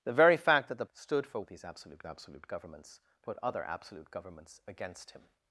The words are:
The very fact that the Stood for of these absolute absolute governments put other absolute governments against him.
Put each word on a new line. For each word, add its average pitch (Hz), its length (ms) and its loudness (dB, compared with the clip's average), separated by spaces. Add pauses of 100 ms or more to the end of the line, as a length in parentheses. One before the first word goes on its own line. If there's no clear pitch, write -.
The 120 100 -2
very 160 240 10
fact 147 320 4
that 110 100 -8
the 113 120 -2
Stood 143 320 -2
for - 160 -8
of 98 80 -8
these 87 160 -16
absolute 78 400 -16
absolute 76 420 -14
governments 82 540 -12 (240)
put 110 180 -8
other 113 220 -4
absolute 85 480 -10
governments 87 560 -14
against 95 440 -12
him. - 120 -20 (260)